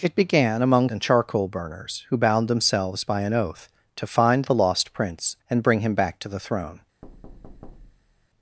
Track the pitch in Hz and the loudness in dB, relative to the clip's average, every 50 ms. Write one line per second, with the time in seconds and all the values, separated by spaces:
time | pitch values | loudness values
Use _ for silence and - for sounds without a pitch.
0 | - 165 - - 196 180 - 156 131 113 110 113 127 131 127 123 127 123 113 104 | -2 0 0 0 0 2 4 4 4 2 2 0 2 4 4 4 4 2 -2 -4
1 | - - 127 120 117 - - 107 98 95 - 95 85 80 78 95 110 - - - | 2 4 4 4 4 2 -2 -2 -2 -2 -4 -8 -8 -8 -12 -14 -14 -14 -14 -14
2 | - _ 135 117 117 110 107 113 113 110 120 113 - - - 101 95 92 95 - | -6 _ 0 2 2 2 2 2 2 0 0 0 0 0 0 0 -2 -4 -6 -8
3 | - - 104 101 101 101 110 120 107 82 80 - - _ _ _ _ _ _ - | -6 -4 -4 -2 -2 -2 -2 -2 -2 -4 -8 -12 -20 _ _ _ _ _ _ -12
4 | - 104 - - 117 117 123 135 131 - 131 113 98 90 90 - - - _ - | -12 -2 2 4 4 6 4 2 2 0 2 4 4 2 2 -2 -4 -6 _ -6
5 | 113 92 82 - - - - _ _ _ 127 120 113 127 113 104 107 113 104 95 | -6 -6 -6 -8 -10 -10 -10 _ _ _ -2 0 2 2 2 2 0 0 0 0
6 | 98 87 - _ - 104 101 95 - - 120 98 85 78 82 90 _ _ _ _ | -2 -2 -4 _ -14 -10 -10 -10 -6 -6 -6 -6 -6 -10 -14 -18 _ _ _ _
7 | - - - - - - - - - - - - - - - - - - _ _ | -20 -20 -20 -20 -20 -20 -20 -20 -20 -20 -20 -20 -20 -20 -20 -20 -20 -20 _ _
8 | _ _ _ _ _ _ _ _ | _ _ _ _ _ _ _ _